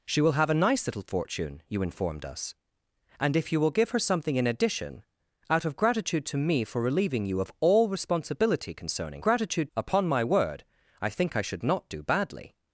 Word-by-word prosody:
She 150 - +2
will 160 +1 +5
have 155 +1 +3
a - - +4
nice 190 +12 +3
little 100 - -4
fortune, 75 -1 -5
you 100 -2 -3
informed 85 -4 -4
us, 70 - -7 0.6
and 145 +2 +1
if 165 -1 +1
you 160 - +2
will 155 +1 +3
give 225 +8 +2
her 240 - +1
something 165 - +1
in 125 -1 +2
addition, 120 - -1 0.5
out 165 +1 +3
of 155 -3 -2
gratitude 215 - +1
to 140 - -2
me 145 -3 +2
for 120 +2 -4
relieving 125 - +1
you 95 -1 -2
of 95 - -3
all 210 +7 +6
responsibility 195 +4 -1
concerning - - -6
gratitude, 220 - +1
upon 190 -1 +1
my 130 -7 +2
word 115 - +1 0.4
I 105 - 0
think 175 - -2
I 105 - +2
should - - -6
not - - 0
do 75 - -8
badly!" 75 - -2
155 Hz, 200 wpm, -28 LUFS, -, 0.6 s, all